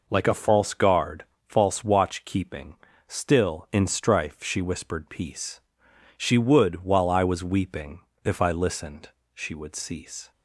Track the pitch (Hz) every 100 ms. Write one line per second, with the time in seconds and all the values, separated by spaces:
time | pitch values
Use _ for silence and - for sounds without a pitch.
0 | _ 101 113 104 - 104 104 - 101 87
1 | 76 80 - _ _ - 101 - 107 101
2 | 90 - - 101 87 73 76 - _ _
3 | _ - - 143 95 78 - 104 95 -
4 | - 95 76 - - - 90 87 - 82
5 | 76 - 80 - - - _ _ _ _
6 | _ _ - 120 117 143 95 85 92 95
7 | 90 90 92 90 90 98 90 - 73 78
8 | _ _ 110 - 87 85 90 - 76 73
9 | - _ _ - - 78 76 - - 80
10 | - - - _